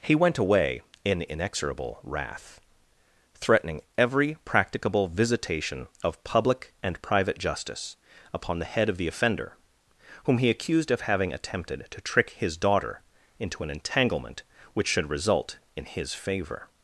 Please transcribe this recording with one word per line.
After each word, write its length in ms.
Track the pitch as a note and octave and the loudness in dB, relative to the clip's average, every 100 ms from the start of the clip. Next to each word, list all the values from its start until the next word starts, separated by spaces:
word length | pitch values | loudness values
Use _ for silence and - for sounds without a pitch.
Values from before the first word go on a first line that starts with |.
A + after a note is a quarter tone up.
He 120 | - | 4
went 240 | D#3 F3 D#3 | 4 4 4
away 420 | F#2+ G2+ C#2+ B1 _ - | 4 4 4 -2 _ -4
in 160 | G2+ F2+ | 0 0
inexorable 760 | E2 D#2 F2+ - D2 C#2 B1 A1 | -2 -4 -4 -2 -4 -4 -8 -8
wrath; 560 | - D2 B1 - - - _ _ _ _ _ _ _ - | -8 -6 -6 -10 -18 -20 _ _ _ _ _ _ _ -8
threatening 420 | - A2+ E2 D#2 _ - | 4 4 4 -8 _ 0
every 360 | A#2+ C3+ C#3+ D#3 - | 2 2 0 -4 0
practicable 640 | G#2+ F#2+ - A2 G#2 F#2+ | 2 2 -2 0 0 0
visitation 800 | E2+ A#2 A#2 - D#2+ - C2+ B1+ _ | 0 2 0 -2 -4 -4 -8 -12 _
of 200 | F2 - | -4 -4
public 500 | - A2+ A2+ B2+ - _ | 0 2 4 0 -4 _
and 200 | G2 E2+ | -6 -6
private 360 | - G2+ F#2+ - | 2 2 2 0
justice 600 | F2+ C#2+ - - - - _ - - | -4 -4 -8 -10 -12 -16 _ -20 -10
upon 260 | - - E2+ | -8 -4 -4
the 120 | D#2+ | -2
head 160 | - G#2+ | 0 0
of 80 | F#2 | 0
the 120 | D#2+ | -4
offender, 500 | - A#2+ G2 - - _ _ _ _ - - | 0 0 0 -6 -14 _ _ _ _ -20 -6
whom 140 | - B2 | 0 4
he 120 | B2 | 4
accused 400 | A2 - D#3+ D#3 | 2 2 0 2
of 120 | B2 | 0
having 320 | - G2 F#2 | 2 2 0
attempted 540 | C#2 - F#2+ E2 C#2 - | -2 -6 -6 -6 -8 -8
to 120 | - | -12
trick 280 | - - - | 0 2 2
his 240 | - F#2+ D#2+ | -2 -4 2
daughter 460 | G2+ G2+ A#1+ - _ _ _ _ | 4 4 2 -10 _ _ _ _
into 220 | G2+ - | -8 -6
an 80 | D#2+ | -6
entanglement 720 | D2+ - C#3 B2 E2 A#1 - - _ - | -6 -2 2 2 0 -4 -14 -18 _ -6
which 140 | - G2+ | -2 0
should 220 | - D2+ | 0 0
result 500 | D2 F#2 F2 - - _ - | -2 2 2 0 -14 _ -12
in 80 | |
his 300 | - - C#2+ | -8 -8 -6
favor. 560 | - - G2 - - - _ | -6 -4 -4 -6 -10 -12 _